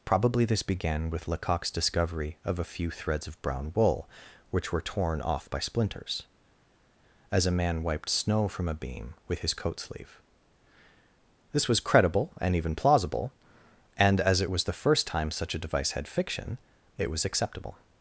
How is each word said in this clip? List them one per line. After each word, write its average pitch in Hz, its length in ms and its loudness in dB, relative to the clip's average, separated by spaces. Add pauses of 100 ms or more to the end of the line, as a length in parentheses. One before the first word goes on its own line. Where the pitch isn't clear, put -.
Probably 120 400 4
this 110 180 0
began 82 460 0
with 80 180 -4
Lecoq's 82 440 -2
discovery 82 720 -2
of 90 160 -2
a 82 60 -2
few 85 260 -4
threads - 360 -4
of - 140 -14
brown 71 340 -4
wool, 101 340 2 (400)
which - 220 -2
were 80 100 0
torn 82 400 -2
off 71 280 -4
by 69 100 -4
splinters, - 640 -4 (1080)
as 95 140 4
a 90 60 4
man 85 320 2
wiped 80 260 -2
snow 107 380 2
from 90 220 -2
a 78 60 -2
beam 62 400 -8 (120)
with 87 120 -2
his - 140 -4
coat - 260 -4
sleeve. - 420 -14 (1300)
This - 160 0
was - 120 2
credible 104 600 4
and 90 160 2
even 80 200 0
plausible, 107 580 2 (640)
and 98 240 6
as 92 200 4
it 90 100 0
was 92 160 -2
the 98 60 0
first - 360 2
time 78 240 0
such - 220 -6
a 82 60 -4
device 73 320 -2
had 73 160 -6
fiction - 500 -4 (400)
it 87 120 -2
was - 160 -2
acceptable. - 520 -4 (220)